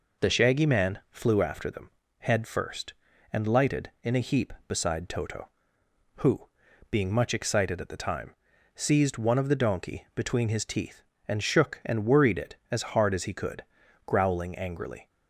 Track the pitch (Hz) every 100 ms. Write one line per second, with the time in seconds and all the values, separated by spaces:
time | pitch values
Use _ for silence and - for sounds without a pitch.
0 | _ _ 101 - 120 135 156 117 92 95
1 | _ - 120 104 82 - - - - _
2 | _ _ - 113 113 - 90 - - -
3 | _ _ _ 110 107 120 139 - - _
4 | 117 123 123 135 - - _ - 87 82
5 | 90 - 78 - - _ _ _ _ _
6 | _ - 143 98 - _ _ _ - 107
7 | 92 110 123 113 - 107 92 87 - -
8 | - 76 - _ _ _ _ - - 147
9 | 143 - 113 127 135 143 117 90 - -
10 | _ - - 123 117 110 - 110 - -
11 | _ _ - 104 - 170 143 - - 113
12 | 104 143 135 90 76 - _ 117 - 113
13 | 104 92 - 95 67 - - _ _ _
14 | - 107 95 87 90 - 92 87 - -
15 | - _